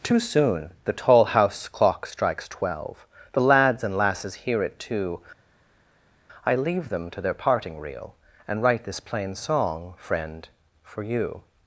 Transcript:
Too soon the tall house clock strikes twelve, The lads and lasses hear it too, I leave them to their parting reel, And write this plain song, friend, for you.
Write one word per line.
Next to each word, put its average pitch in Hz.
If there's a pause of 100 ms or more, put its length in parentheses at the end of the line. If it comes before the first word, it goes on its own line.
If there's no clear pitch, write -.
Too 240
soon 117 (140)
the 110
tall 120
house -
clock -
strikes -
twelve, - (280)
The -
lads 135
and 98
lasses 98
hear 113
it -
too, 95 (1200)
I 127
leave 156
them 87
to 92
their 92
parting 101
reel, 73 (320)
And 107
write 120
this -
plain 98
song, 90
friend, 80 (340)
for -
you. 104 (240)